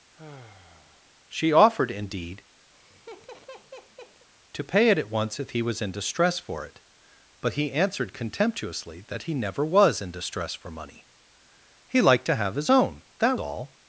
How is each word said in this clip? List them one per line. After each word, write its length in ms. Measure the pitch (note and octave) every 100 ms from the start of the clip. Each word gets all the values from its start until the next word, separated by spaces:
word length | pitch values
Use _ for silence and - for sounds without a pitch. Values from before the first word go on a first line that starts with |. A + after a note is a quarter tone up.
| _ _ D#3 C#3 A2+ F#2+ F2+ - _ _ _ _ _
She 240 | - D#3+
offered, 380 | D3+ A3 - C3
indeed, 520 | G2+ G2+ G2 E2+ G2 _ _ _ _ _ - - F#4+ - A#4 - B4+ _ C5 - - A#4+ _ _ _ _
to 120 | -
pay 260 | C#3+ F#3+ A#3
it 80 | F3
at 120 | G#2
once 300 | A2 A2 -
if 120 | C3+
he 100 | A#2+
was 200 | A#2 A2
in 120 | G2+
distress 440 | G2 - - F3 E3+
for 280 | - D#2+ D2
it, 160 | - _ _ _ _ _ _
but 140 | A#2+
he 180 | C#3+ D3
answered 420 | C3+ F#3+ - A2
contemptuously 880 | - A2+ - A3+ - G2 D#2+ - E2 G#2
that 160 | A#2
he 100 | -
never 320 | D3 G#2 F#2+ D#3
was 360 | F#3 F#3 G#2
in 100 | F#2
distress 420 | F2 - G2+ E2
for 160 | - -
money. 380 | D#2+ C#2+ - _ _ _ _ _ _ _ _ _
He 140 | B3+
liked 240 | F3 B2+ -
to 100 | B2+
have 200 | G2+ A2+
his 140 | D#3
own, 360 | C4+ F3+ D2 _ _
that 200 | A#3+ B3
all. 400 | D2 D#2 C#3 _